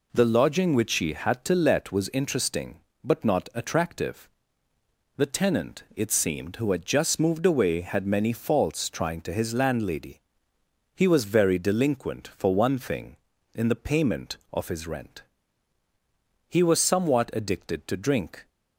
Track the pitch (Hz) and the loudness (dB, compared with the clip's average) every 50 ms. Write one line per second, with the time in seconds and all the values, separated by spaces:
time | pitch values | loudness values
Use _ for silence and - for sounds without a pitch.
0 | _ _ - 123 120 117 113 117 131 156 139 180 185 180 147 120 113 - - - | _ _ 2 4 4 6 6 4 4 4 2 0 0 2 2 2 2 0 -2 -2
1 | 92 78 76 - - 107 123 - _ - 185 180 160 135 101 78 - - 92 101 | -2 -2 -4 -2 -2 -2 -2 -2 _ 0 0 2 4 4 2 2 0 -2 -2 -2
2 | 98 - - 131 139 - - 131 - - - 78 65 62 58 - _ _ _ _ | -2 -2 -4 -4 -4 -4 -4 -4 -4 -4 -4 -6 -8 -8 -14 -20 _ _ _ _
3 | - 123 151 - - 113 95 92 - - - 117 - - - 156 170 - - - | -2 -2 -2 0 2 2 2 2 -2 -4 -10 -10 -8 -2 -2 -2 -2 -2 -4 -6
4 | 76 62 58 - - _ _ _ _ _ _ _ _ _ _ _ _ _ _ _ | -6 -6 -6 -12 -20 _ _ _ _ _ _ _ _ _ _ _ _ _ _ _
5 | _ _ _ - 139 135 - - 190 202 165 101 71 60 - - - _ - - | _ _ _ -4 -2 -2 0 -2 0 2 2 0 -2 -4 -12 -18 -20 _ -6 -6
6 | 110 107 - - - 90 76 67 64 85 92 - 117 101 92 87 80 - - 139 | -4 -2 0 -2 0 -2 -4 -4 -8 -10 -8 -4 -2 0 0 -2 -2 0 0 0
7 | 160 - - - 156 165 165 160 165 190 165 131 101 87 82 85 87 - - 101 | 0 0 0 0 2 0 0 2 0 2 2 4 2 2 2 0 -4 -2 -4 -2
8 | 95 98 101 101 107 113 117 - - - 156 139 107 80 - - - - - - | 0 0 0 0 0 -2 -2 -4 -2 0 2 2 2 0 -2 -6 -8 -8 -6 -4
9 | 92 87 82 82 - - 87 107 113 113 117 120 135 135 123 117 107 92 80 71 | -4 -4 -4 -6 -8 -6 -4 -4 -4 -2 -2 0 0 0 0 -2 -2 -4 -4 -6
10 | - 67 - _ _ _ _ _ _ _ _ _ _ _ _ _ _ _ _ - | -8 -14 -20 _ _ _ _ _ _ _ _ _ _ _ _ _ _ _ _ 2
11 | 185 185 170 147 107 98 107 110 101 95 92 90 90 101 98 113 131 147 143 131 | 4 4 6 4 2 4 4 4 6 6 4 2 2 0 2 2 2 0 0 -2
12 | - - 64 64 - - - _ - 98 95 98 113 131 139 127 - - 76 62 | -6 -10 -8 -8 -14 -20 -10 _ 0 2 2 4 2 2 0 -2 -4 -6 -6 -6
13 | 57 60 - _ _ _ _ _ _ _ _ 113 113 117 117 - _ - 143 156 | -8 -14 -18 _ _ _ _ _ _ _ _ -2 0 0 0 -2 _ -2 0 0
14 | 160 117 82 67 62 - - - _ _ - - - - 92 80 80 82 80 71 | 2 0 -2 -4 -8 -14 -16 -18 _ _ -6 -6 -4 -4 -8 -8 -6 -8 -10 -10
15 | 62 - _ - _ _ _ _ _ _ _ _ _ _ _ _ _ _ _ _ | -10 -16 _ -20 _ _ _ _ _ _ _ _ _ _ _ _ _ _ _ _
16 | _ _ _ _ _ _ _ _ _ _ - 165 175 165 160 - - - 185 185 | _ _ _ _ _ _ _ _ _ _ 2 4 4 4 4 2 2 2 0 0
17 | 185 156 131 120 120 - - 113 107 101 92 - _ - 85 76 _ - 101 92 | 2 2 2 2 2 0 -4 -6 -2 -2 -4 -4 _ -8 -8 -8 _ -6 -8 -4
18 | 95 135 143 120 85 - - - - _ _ _ _ _ _ | 0 0 0 0 -2 -6 -12 -20 -20 _ _ _ _ _ _